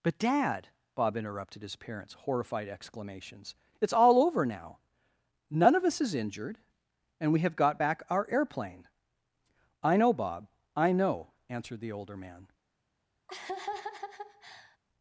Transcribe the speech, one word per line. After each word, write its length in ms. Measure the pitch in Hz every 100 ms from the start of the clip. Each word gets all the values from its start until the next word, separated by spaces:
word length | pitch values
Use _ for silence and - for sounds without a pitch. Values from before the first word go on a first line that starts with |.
"But, 160 | 170 -
Dad," 500 | 226 285 208 98 - _ _
Bob 220 | - 113 110
interrupted 440 | 107 101 95 107
his 140 | 104
parent's 380 | - - 107 -
horrified 540 | - - 127 113 113 101
exclamations, 880 | 98 - 117 101 95 - 107 98 - _ _
"it's 120 | 208
all 280 | 233 240 247
over 240 | 320 285
now. 340 | 131 98 82 - _ _ _ _ _ _ _
None 260 | 156 180
of 80 | 359
us 160 | 359 -
is 140 | 269
injured, 460 | 143 107 98 120 226 _ _ _ _ _ _
and 140 | 156
we 60 | 160
have 140 | 180
got 240 | 165 147 147
back 260 | 151 160 -
our 200 | 185 208
airplane." 580 | 262 294 - 98 87 - _ _ _ _ _ _ _ _ _
"I 140 | 151 190
know, 160 | 240
Bob, 360 | 156 95 87 107 _ _ 143
I 160 | 170
know," 400 | 185 190 98 80 _ _
answered 320 | 123 - 113
the 120 | 113
older 260 | 104 101 101
man. 320 | 92 87 95 _ _ _ _ _ _ _ - 370 - 370 392 403 415 415 403 - 415 _ - - - _ _ _